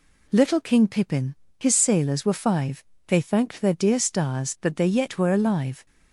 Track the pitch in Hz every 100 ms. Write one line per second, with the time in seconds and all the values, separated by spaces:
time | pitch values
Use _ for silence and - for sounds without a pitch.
0 | _ _ _ 208 277 330 - 240 208 214
1 | 196 143 131 139 - _ 262 - - 190
2 | 143 143 208 190 233 175 135 135 _ -
3 | - 180 - 208 240 - 202 170 196 247
4 | - 190 143 131 135 - 165 156 180 220
5 | 262 - 180 196 220 185 131 131 _ _
6 | _